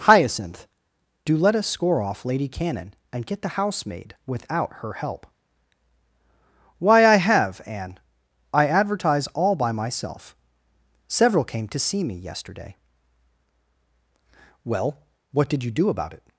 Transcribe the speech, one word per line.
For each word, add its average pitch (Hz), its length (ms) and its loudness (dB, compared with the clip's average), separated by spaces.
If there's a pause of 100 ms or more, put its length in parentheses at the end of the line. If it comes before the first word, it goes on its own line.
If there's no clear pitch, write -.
'Hyacinth, 117 600 4 (600)
do 156 120 2
let 196 180 4
us 208 120 -2
score 175 340 0
off 101 240 -6
Lady 135 220 -2
Cannon, 113 480 -6 (180)
and 120 100 -6
get 202 200 -8
the 185 60 -4
housemaid 110 680 -6 (100)
without 131 520 -4
her 107 160 -10
help.' - 340 -8 (1500)
'Why, 226 260 6
I 220 120 8
have, 165 500 2
Anne, 95 340 -10 (540)
I 147 120 4
advertise 175 640 0
all 185 280 -2
by 120 160 -2
myself. 110 600 -8 (720)
Several 214 380 2
came 113 240 -6
to - 100 -8
see 196 240 -4
me 120 120 -4
yesterday.' 90 640 -14 (1900)
'Well, 113 320 -2 (360)
what 139 180 2
did 139 140 -2
you 120 60 -4
do 160 200 0
about 82 240 -6
it?' - 80 -20 (180)